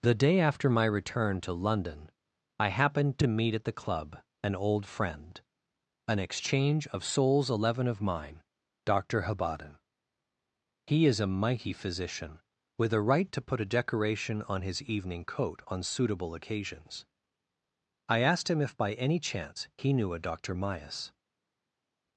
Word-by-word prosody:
The 120 0 +6
day 150 - +6
after 145 -4 +4
my 115 -3 +5
return 105 -2 0
to 90 +1 -4
London, 90 -5 -2 0.5
I 105 0 +4
happened 145 +5 +3
to 145 - +5
meet 115 0 +2
at 110 -1 -3
the - - -4
Club - - -5 0.2
an 100 -1 -1
old 105 +1 0
friend 85 -5 -5 0.7
AN 110 -2 +2
EXCHANGE 140 - +1
OF - - -7
SOULS 135 0 +4
eleven 115 +3 +2
of 115 -4 -2
mine, 80 -5 -4 0.4
Doctor - - +1
Habaden. 75 -2 -4 1.1
He 155 +2 +5
is 130 -7 +5
a 105 - +1
mighty 105 +3 0
physician, 85 -4 -6 0.4
with 115 0 +2
a 110 - +4
right 140 - +3
to 140 - -4
put 130 -2 -3
a 105 0 -4
decoration 110 -2 0
on 95 -2 -2
his 95 -2 -3
evening 95 -6 -5
coat - - -4
on 90 -1 -5
suitable 95 -4 -1
occasions. 100 +4 -8 1.0
I 115 +1 +5
asked 170 +8 +4
him 170 -3 +3
if 140 -6 -1
by 100 - 0
any 130 +9 +1
chance - - -5
he 135 0 +2
knew 105 -9 +1
a 85 - -5
Doctor 80 +3 -5
Myas. 90 -6 -5
105 Hz, 155 wpm, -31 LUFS, 95-130 Hz, 1.1 s, The